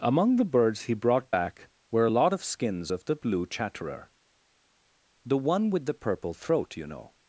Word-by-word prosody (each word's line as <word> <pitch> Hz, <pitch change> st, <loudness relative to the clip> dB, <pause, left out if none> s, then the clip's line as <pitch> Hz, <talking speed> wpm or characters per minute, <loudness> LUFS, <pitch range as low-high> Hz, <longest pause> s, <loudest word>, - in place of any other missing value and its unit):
Among 180 Hz, -, +4 dB
the 250 Hz, -5 st, +3 dB
birds 115 Hz, -6 st, +3 dB
he 120 Hz, -, -1 dB
brought 120 Hz, +4 st, +1 dB
back 85 Hz, -, -3 dB, 0.2 s
were 115 Hz, 0 st, +4 dB
a -, -, +4 dB
lot 120 Hz, +12 st, +4 dB
of 185 Hz, -, -7 dB
skins 95 Hz, -8 st, -3 dB
of 90 Hz, -, -4 dB
the 155 Hz, -, 0 dB
blue 95 Hz, -11 st, -2 dB
chatterer -, -, -7 dB, 1.1 s
the 135 Hz, +2 st, +2 dB
one 180 Hz, +10 st, +1 dB
with 180 Hz, -8 st, -1 dB
the 150 Hz, -, -1 dB
purple 85 Hz, -, -4 dB
throat, -, -, -1 dB
you -, -, -9 dB
know. -, -, -15 dB
120 Hz, 190 wpm, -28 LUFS, 110-160 Hz, 1.1 s, Among